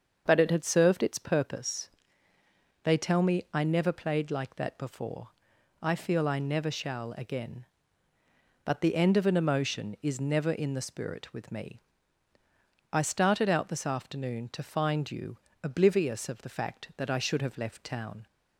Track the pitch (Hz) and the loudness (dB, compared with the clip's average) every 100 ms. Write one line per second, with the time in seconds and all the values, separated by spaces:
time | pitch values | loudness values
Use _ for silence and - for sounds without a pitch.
0 | _ _ - 160 156 170 - 175 170 185 | _ _ 4 6 6 2 2 6 6 4
1 | - - - 156 - - - - - _ | -2 -4 0 0 0 -6 -8 -10 -12 _
2 | _ _ _ _ _ _ _ _ 160 160 | _ _ _ _ _ _ _ _ 0 0
3 | - 175 180 180 - 151 156 165 170 170 | 2 2 4 0 -2 -2 2 2 0 -2
4 | 160 151 151 143 131 - 131 - 127 - | -2 -2 -2 -6 -6 -6 -8 -6 -12 -8
5 | 113 - 117 _ _ _ _ _ 160 170 | -8 -8 -14 _ _ _ _ _ -2 -2
6 | - 170 151 139 139 151 156 - 147 123 | 0 0 2 0 -2 -2 -2 -6 -8 -8
7 | 117 117 120 131 117 123 123 _ _ _ | -8 -10 -8 -8 -8 -14 -18 _ _ _
8 | _ _ _ _ _ _ - 147 - - | _ _ _ _ _ _ -4 2 2 6
9 | 180 196 190 180 160 139 139 - 107 101 | 6 6 4 4 4 2 0 -4 -8 -4
10 | 151 131 139 151 156 - 143 135 - - | -4 -2 0 0 0 -2 -2 -4 -6 -8
11 | 113 - - 120 - 110 - - _ _ | -8 -8 -12 -14 -10 -10 -10 -16 _ _
12 | _ _ _ _ _ _ _ _ _ 151 | _ _ _ _ _ _ _ _ _ 0
13 | 147 - 190 208 208 160 - 170 147 131 | 0 2 4 4 4 2 0 -4 -2 -4
14 | - 143 131 117 120 - 139 156 156 151 | -6 -6 -4 -6 -8 -10 -6 0 0 0
15 | 139 120 107 117 _ _ 151 151 196 190 | -2 -8 -10 -14 _ _ -6 4 4 4
16 | 147 113 - 117 - - 120 - - - | -2 -4 -8 -10 -10 -6 -6 -8 -20 -8
17 | 131 131 - 151 139 - 113 - - 120 | -4 -2 -2 -2 -4 -6 -10 -10 -10 -8
18 | 110 110 110 _ _ | -8 -12 -18 _ _